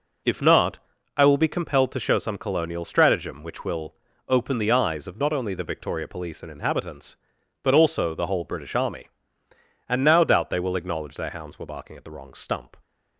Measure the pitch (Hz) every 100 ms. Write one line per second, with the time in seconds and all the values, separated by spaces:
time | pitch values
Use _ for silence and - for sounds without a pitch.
0 | _ _ - - 147 156 98 - _ _
1 | _ - 143 143 156 180 170 139 131 131
2 | - 110 110 101 107 92 82 85 85 -
3 | 151 101 82 71 82 - 101 85 78 _
4 | _ _ - 127 - 123 107 123 98 78
5 | 92 95 147 147 113 90 82 82 - 82
6 | 76 90 87 80 82 76 117 139 90 71
7 | - - _ _ _ _ 135 139 160 -
8 | 85 82 85 92 82 85 69 123 127 71
9 | - _ _ _ _ _ _ _ _ 127
10 | 143 165 139 95 80 90 92 90 90 82
11 | 76 - 80 82 78 - 85 73 - 76
12 | 80 78 67 - - 95 62 - _ _
13 | _